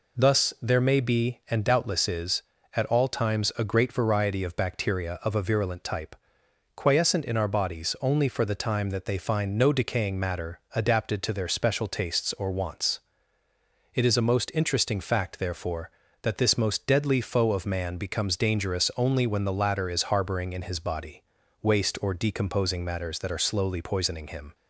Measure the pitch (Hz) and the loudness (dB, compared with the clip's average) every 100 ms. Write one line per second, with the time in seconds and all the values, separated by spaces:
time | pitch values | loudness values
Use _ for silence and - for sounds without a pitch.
0 | _ - 135 135 - - 117 127 131 139 | _ 4 4 4 0 -2 2 4 6 2
1 | 127 120 120 123 - 113 104 123 110 92 | 4 2 2 -4 -2 0 4 2 2 -2
2 | - 85 87 - _ _ _ - 107 117 | -2 -2 -2 -4 _ _ _ -4 2 2
3 | 131 - 113 110 104 - 104 113 123 - | 2 0 0 2 0 -2 0 2 2 2
4 | 113 104 104 95 90 - 92 - - 92 | 2 2 2 0 -2 -2 -2 -2 -2 0
5 | 85 87 110 104 92 107 95 90 - 85 | -2 -4 -2 0 2 0 0 -4 -6 -6
6 | 80 - _ _ _ _ _ - 143 139 | -8 -16 _ _ _ _ _ 0 2 4
7 | 165 170 117 113 107 104 92 85 82 - | 4 0 0 0 2 2 0 -4 -6 -2
8 | 135 147 139 - 107 101 117 104 101 95 | 0 2 0 0 -2 0 0 0 0 -2
9 | - 95 - 104 101 104 135 135 117 120 | -2 -4 0 -2 0 2 4 4 0 -2
10 | 101 95 95 90 82 87 _ 127 113 113 | -2 -2 -2 -2 -6 -10 _ -2 2 2
11 | - 101 - 101 87 - 117 - 107 - | 0 -4 -2 -4 -4 0 0 0 -4 -4
12 | 87 - - - 98 95 87 - - - | -2 -2 -4 -4 -4 -2 -4 -4 -4 -4
13 | _ _ _ _ _ _ _ _ _ - | _ _ _ _ _ _ _ _ _ 0
14 | 120 110 113 120 - - 165 127 - 104 | 2 2 2 2 0 -2 0 0 0 -4
15 | - 110 92 - 90 85 92 82 82 _ | 0 0 -2 -4 -4 -4 -4 -6 -8 _
16 | _ _ 113 - 120 - 110 - - 139 | _ _ -6 0 0 2 0 0 2 2
17 | 147 131 - 123 113 98 101 95 90 87 | 4 0 2 2 2 2 0 -2 -2 -4
18 | 98 - 101 - 110 110 98 90 - - | -4 -2 -2 0 2 2 0 -2 -2 0
19 | 127 131 120 104 98 95 101 98 92 87 | 0 2 0 0 0 0 0 0 -2 -4
20 | - 101 95 92 90 90 90 87 82 78 | 0 0 2 -2 -2 -6 -6 -4 -4 -4
21 | 80 - _ _ _ _ 107 107 95 - | -8 -16 _ _ _ _ 2 2 2 -2
22 | 101 92 110 - 101 101 95 90 87 85 | -4 0 -2 0 0 0 0 -2 -4 -4
23 | 85 80 92 82 - 104 95 87 - 98 | -6 -6 -6 -2 -2 0 0 -2 -2 -2
24 | 90 82 78 78 73 _ | -2 -4 -8 -12 -12 _